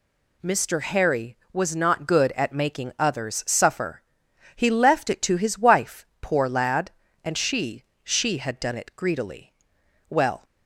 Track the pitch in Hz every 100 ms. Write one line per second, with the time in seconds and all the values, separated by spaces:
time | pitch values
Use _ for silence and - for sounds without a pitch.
0 | _ _ _ _ 175 190 - 165 - 190
1 | 180 127 117 _ _ 180 180 160 170 -
2 | 147 170 131 - 139 139 147 - 127 -
3 | 151 127 110 - - - 170 - 101 -
4 | _ _ _ _ - - 240 226 254 311
5 | - - - 175 214 196 233 185 113 -
6 | _ _ - 147 131 127 127 135 180 _
7 | _ _ - 156 - 254 131 110 _ _
8 | - - 240 160 135 120 127 120 - -
9 | 180 147 104 71 _ _ _ _ _ _
10 | _ 156 131 - _ _